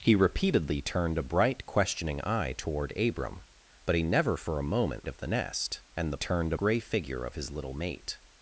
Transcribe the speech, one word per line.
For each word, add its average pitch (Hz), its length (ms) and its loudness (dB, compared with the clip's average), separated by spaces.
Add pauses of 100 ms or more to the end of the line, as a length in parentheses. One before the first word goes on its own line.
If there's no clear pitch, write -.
He 113 120 8
repeatedly 92 640 4
turned 82 380 0
a 80 40 -2
bright 92 440 2
questioning 80 560 0
eye 90 340 -2
toward 73 400 -2
Abram, 67 460 -2 (420)
but 87 100 2
he 87 60 4
never 104 340 2
for 78 220 -4
a 71 60 0
moment 78 440 0
of - 120 -8
the - 100 -6
nest - 560 -4 (140)
and 82 180 -2
the - 40 -6
turned 82 380 0
gray 107 240 2
figure 67 460 -4
of 62 80 -8
his 67 180 -8
little 69 220 -6
mate. 80 460 -6 (220)